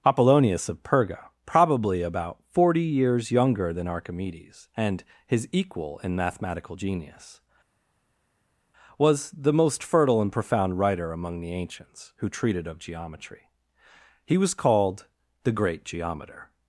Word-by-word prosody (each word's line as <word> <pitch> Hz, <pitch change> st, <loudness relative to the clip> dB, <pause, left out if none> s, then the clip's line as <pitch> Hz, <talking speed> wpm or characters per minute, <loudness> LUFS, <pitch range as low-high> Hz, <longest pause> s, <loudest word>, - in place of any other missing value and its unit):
Apollonius 130 Hz, -6 st, +5 dB
of -, -, -8 dB
Perga, -, -, 0 dB, 0.2 s
probably 125 Hz, -, +4 dB
about 85 Hz, 0 st, -5 dB
forty 175 Hz, -2 st, +4 dB
years 130 Hz, -7 st, +1 dB
younger 120 Hz, -8 st, +2 dB
than 90 Hz, +1 st, -6 dB
Archimedes, 85 Hz, 0 st, -9 dB
and 105 Hz, -5 st, -2 dB, 0.2 s
his 115 Hz, -2 st, 0 dB
equal 180 Hz, -, -4 dB
in 90 Hz, -2 st, -5 dB
mathematical 90 Hz, -1 st, -5 dB
genius, 90 Hz, -7 st, -9 dB, 1.6 s
was 150 Hz, +1 st, +3 dB
the 150 Hz, -4 st, +1 dB
most 155 Hz, -3 st, +3 dB
fertile 135 Hz, -10 st, +4 dB
and 100 Hz, -2 st, -2 dB
profound 95 Hz, -1 st, -1 dB
writer 95 Hz, -4 st, 0 dB
among 85 Hz, +1 st, -8 dB
the 85 Hz, 0 st, -9 dB
ancients 90 Hz, -1 st, -11 dB
who -, -, -4 dB
treated 90 Hz, -8 st, -3 dB
of 80 Hz, -1 st, -12 dB
geometry. 85 Hz, -2 st, -14 dB, 0.7 s
He 165 Hz, -, +2 dB
was 195 Hz, -1 st, +2 dB
called 100 Hz, -, +2 dB, 0.3 s
the 125 Hz, -, +1 dB
Great 105 Hz, -7 st, -2 dB
Geometer. 85 Hz, -3 st, -9 dB
100 Hz, 130 wpm, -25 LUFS, 85-135 Hz, 1.6 s, Apollonius